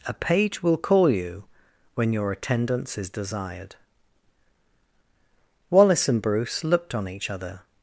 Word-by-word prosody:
"A - - -4
page 200 +2 0
will 165 -1 +3
call 190 -2 +4
you 95 -3 -3 0.5
when 115 -1 0
your 105 -2 -2
attendance 125 +4 -3
is 95 -3 -6
desired." 95 -2 -9 2.0
Wallace 185 -5 +6
and 115 -4 +2
Bruce 110 +7 -2
looked 170 -3 0
on 100 -4 -4
each 100 +2 -7
other. 95 -1 -10
110 Hz, 130 wpm, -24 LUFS, -, 2.0 s, Wallace